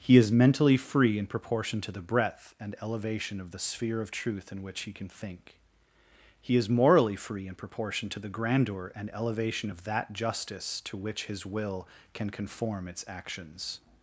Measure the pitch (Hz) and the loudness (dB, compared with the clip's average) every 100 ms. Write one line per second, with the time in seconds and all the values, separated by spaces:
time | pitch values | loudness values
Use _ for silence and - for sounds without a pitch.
0 | - 127 107 117 127 135 147 131 - 139 | 10 10 10 8 6 8 6 4 2 2
1 | 120 104 101 110 - 113 - 110 - 98 | 4 2 -4 -6 -4 -4 -4 -6 -6 -10
2 | 87 120 104 - - _ 104 101 107 113 | -2 0 0 -4 -20 _ -12 -8 -8 -6
3 | 107 110 - 98 90 92 - - 117 113 | -4 -6 -6 -10 -10 -8 -8 -4 -4 -4
4 | 107 - 120 101 - 98 95 - - 101 | -6 -6 -4 -6 -8 -10 -10 -10 -10 -10
5 | 95 - 104 90 - _ _ _ _ _ | -12 -10 -12 -12 -18 _ _ _ _ _
6 | _ _ - _ - 120 104 120 131 175 | _ _ -20 _ 2 2 4 6 8 8
7 | 113 98 - 104 95 90 101 - 107 - | 6 -2 -8 -8 -8 -12 -10 -6 -6 -4
8 | 104 107 104 98 113 135 110 95 92 104 | -6 -8 -8 -4 2 2 2 -2 -8 -10
9 | 104 104 117 110 113 - 104 87 107 107 | -10 -4 -4 -2 -2 -4 -6 -8 -4 -4
10 | - 101 113 - - 95 - - - 101 | -4 -4 -4 -4 -10 -10 -10 -10 -10 -6
11 | 104 104 - 98 98 104 107 95 - - | -6 -6 -8 -8 -6 -4 -4 -6 -10 -20
12 | _ - 104 - 101 - 113 101 90 85 | _ -6 -6 -6 -10 -6 -6 -4 -8 -10
13 | - 92 - - 80 87 - - _ _ | -12 -12 -12 -14 -14 -14 -12 -12 _ _